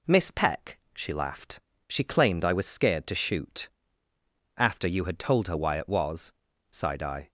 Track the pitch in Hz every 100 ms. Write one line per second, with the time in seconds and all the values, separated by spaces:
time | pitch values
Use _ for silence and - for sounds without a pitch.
0 | - 180 - - 208 - - - _ -
1 | - 73 69 - - - _ _ _ -
2 | - - 123 85 87 90 - - 123 80
3 | - 87 - 90 - - - _ _ _
4 | _ _ _ _ _ - 120 - 92 92
5 | 82 82 - 127 95 80 78 76 - 95
6 | 76 82 - _ _ _ _ - 80 73
7 | 73 71 67